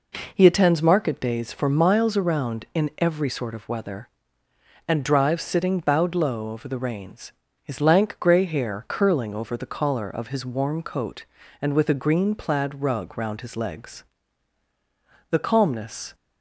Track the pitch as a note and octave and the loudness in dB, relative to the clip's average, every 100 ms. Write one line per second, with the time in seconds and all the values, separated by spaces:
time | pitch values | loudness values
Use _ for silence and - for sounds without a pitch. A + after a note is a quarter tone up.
0 | _ - - - F#3 F3+ F#3 E3 D#3+ G3 | _ -14 -10 6 6 8 4 6 4 4
1 | E3+ C#3 B2 A#2 A#2 - C#3+ C#3+ E3+ G#3+ | 2 -2 -2 -2 -4 -2 0 4 4 4
2 | A3+ G3+ F3 D#3 B2 A2+ - E3 D3+ - | 2 0 0 0 -2 -4 -4 -2 -2 0
3 | E3 D3+ C#3+ - A#2 A2+ - A#2 G#2+ G2+ | -2 0 -4 -4 -6 -8 -6 -6 -6 -10
4 | A#2 _ _ _ _ _ _ _ - D#3+ | -12 _ _ _ _ _ _ _ -2 -2
5 | C3 D3 C#3 E3 - F3 F#3 F#3 D3+ D3 | 2 2 4 0 -2 -2 0 0 0 0
6 | F3 F3 D3+ A2+ A2 A2 B2 B2+ B2+ G#2+ | 0 0 -2 -2 -6 -8 -8 -6 -6 -6
7 | F#2+ - - _ _ _ - C3+ D3+ F3+ | -12 -16 -20 _ _ _ -14 0 4 4
8 | G#3 - F3 F3 F#3 D3+ A#2 G2+ - - | 4 0 4 4 2 -2 -4 -6 -8 0
9 | G3+ D#3 A2 G#2 A2+ A#2+ - - D3 B2+ | 2 2 -2 -6 -6 -6 -8 -4 -2 -2
10 | G2+ - A#2 C3+ B2 B2 C#3 D#3+ E3 D3 | -4 -6 -6 -6 -4 -4 -2 -4 -6 -6
11 | A2 - - _ - _ C#3+ C#3+ D3+ C#3 | -6 -8 -20 _ -20 _ 0 2 2 0
12 | D3+ E3 G3 G#3+ - C#3+ C#3+ C#3+ C#3 A#2 | 2 2 0 -2 -2 -2 -2 -4 -2 -2
13 | F2+ - A2 G#2+ A#2+ A2+ A2 D#2+ - - | -4 -6 -6 -6 -8 -6 -6 -6 -14 -20
14 | _ _ _ _ _ _ _ _ _ _ | _ _ _ _ _ _ _ _ _ _
15 | _ _ _ D#3+ - A3+ F#3+ A2+ A2 - | _ _ _ -2 2 2 4 0 -8 -12
16 | - - _ _ | -16 -18 _ _